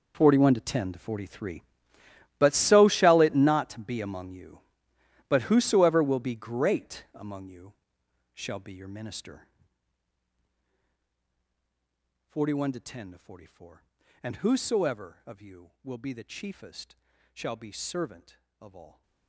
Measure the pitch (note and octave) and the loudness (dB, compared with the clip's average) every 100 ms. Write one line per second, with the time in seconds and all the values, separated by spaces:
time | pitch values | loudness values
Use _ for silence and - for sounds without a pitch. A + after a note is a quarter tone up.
0 | _ - D3+ C#3 C#3 A#2+ - C3 F#2 F2+ | _ 4 6 6 4 2 -2 -4 -4 -8
1 | - G#2+ F#2+ - G2+ E2 _ _ _ _ | -10 -10 -10 -12 -12 -12 _ _ _ _
2 | - - _ _ C#3+ - - G#3 G#3 - | -20 -20 _ _ 2 2 6 8 8 6
3 | F3+ E3 D#3 C#3 C#3+ D3+ B2+ - G#2 A#2+ | 6 8 6 4 4 2 -4 -12 -10 -8
4 | G2+ F#2+ F#2 F#2 E2 - _ _ _ _ | -6 -8 -12 -16 -18 -20 _ _ _ _
5 | _ _ _ C#3 A2 A#3 - G3+ E3+ D#3+ | _ _ _ -2 2 2 4 4 6 4
6 | C#3+ C3 B2+ A2+ A2+ A#2+ D#3+ A3 - - | 2 -2 -4 -10 -8 -2 -2 -2 -6 -20
7 | - - G2+ G2 F#2+ F2+ F#2+ _ _ _ | -20 -18 -14 -14 -14 -18 -20 _ _ _
8 | _ _ _ - - G2+ G2 F#2 F#2+ G#2 | _ _ _ -14 -10 -10 -12 -16 -16 -14
9 | A2 - - C#2 _ _ _ _ _ _ | -14 -14 -16 -20 _ _ _ _ _ _
10 | _ _ _ _ _ _ _ _ _ _ | _ _ _ _ _ _ _ _ _ _
11 | _ _ _ _ _ _ _ _ _ _ | _ _ _ _ _ _ _ _ _ _
12 | _ _ _ D#3 D3 C#3+ C#3 B2 - C3 | _ _ _ -4 -2 -2 -4 -6 -14 -16
13 | G2 F2 - F2+ D#2+ _ E2+ D#2+ _ _ | -16 -18 -20 -20 -20 _ -20 -20 _ _
14 | _ _ B2+ - G3+ B3+ - A3 D#3+ G#2+ | _ _ -12 -4 0 0 0 -2 -2 -4
15 | F#2 - - G#2 G#2 F#2 F2 _ C3+ A#2+ | -12 -20 -20 -20 -20 -20 -20 _ -14 -10
16 | C3+ A#2 G#2 - G3+ - F#2+ - - - | -10 -12 -14 -14 -12 -14 -18 -18 -20 -20
17 | _ _ _ - C#3+ A2+ A2+ - - F3+ | _ _ _ -10 -10 -10 -14 -12 -10 -8
18 | D3+ F2 _ _ _ _ G#2+ F#2 D#2 _ | -8 -10 _ _ _ _ -20 -20 -20 _
19 | _ _ | _ _